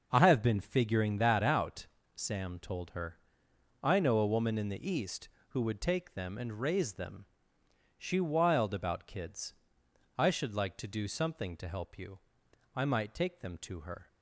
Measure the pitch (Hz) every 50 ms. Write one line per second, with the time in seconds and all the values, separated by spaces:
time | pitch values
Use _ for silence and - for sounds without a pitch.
0 | _ _ - 127 165 185 156 113 107 120 107 104 - - - 135 120 110 113 110
1 | 107 107 104 101 113 117 113 101 104 127 156 123 82 - - - - - _ _
2 | _ _ _ - - - 110 98 95 90 90 85 - - 95 90 90 87 - 90
3 | 85 82 82 _ _ _ _ _ _ _ _ _ _ _ _ _ - 135 175 202
4 | 175 135 113 107 107 104 107 113 113 113 110 107 104 101 98 - - 185 185 147
5 | 101 92 - - - - _ _ _ _ - 135 117 113 110 101 - 175 180 180
6 | 175 - _ - 92 90 98 117 123 117 107 104 127 147 180 202 160 107 - -
7 | 90 92 98 98 95 _ _ _ _ _ _ _ _ _ _ _ _ _ _ _
8 | - - 180 185 180 156 147 160 170 175 165 131 110 98 98 95 - 87 85 -
9 | - - - 98 85 87 - - - - - _ _ _ _ _ _ _ _ _
10 | _ _ _ - 135 185 170 - - 120 101 104 101 95 - - - 104 101 107
11 | 104 101 - - 160 160 156 - 107 90 85 - - 85 85 95 87 - - -
12 | 90 92 95 - _ _ _ _ _ _ _ _ _ _ _ 131 135 143 131 110
13 | 107 104 _ - 175 180 - _ - 90 90 - - - 95 82 76 90 90 -
14 | - _ _ _